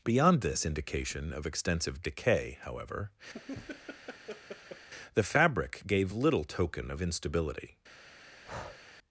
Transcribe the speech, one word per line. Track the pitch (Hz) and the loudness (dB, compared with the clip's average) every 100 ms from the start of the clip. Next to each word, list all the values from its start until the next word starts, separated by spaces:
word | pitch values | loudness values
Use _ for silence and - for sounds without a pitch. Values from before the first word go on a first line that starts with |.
Beyond | - 120 170 165 | 4 6 8 6
this | 80 65 | 4 0
indication | 80 76 - 73 64 69 76 | 0 -2 -2 -4 -4 -6 -6
of | 67 | -6
extensive | 76 - - 85 - 67 | -6 -4 -2 0 -2 -4
decay, | 87 - 127 90 60 64 | -8 -2 2 2 0 -10
however, | 67 60 58 - 101 _ - 220 - 269 - 285 - - - - - 202 - - - - - - - | -10 -10 -8 -8 -8 _ -16 -14 -12 -12 -12 -14 -14 -14 -16 -14 -14 -14 -14 -16 -14 -18 -16 -18 0
the | - | 2
fabric | 107 143 170 107 65 - - | 4 6 6 4 -4 -8 0
gave | 98 95 | 2 2
little | 104 151 117 | 4 4 4
token | 71 - 85 - 64 | 0 0 0 -2 -8
of | 71 | -4
instability. | 87 - 80 85 78 - - _ - - - - - - - - - - - - _ | -2 -2 0 0 0 -4 -12 _ -20 -20 -20 -20 -20 -20 -12 -10 -10 -16 -20 -20 _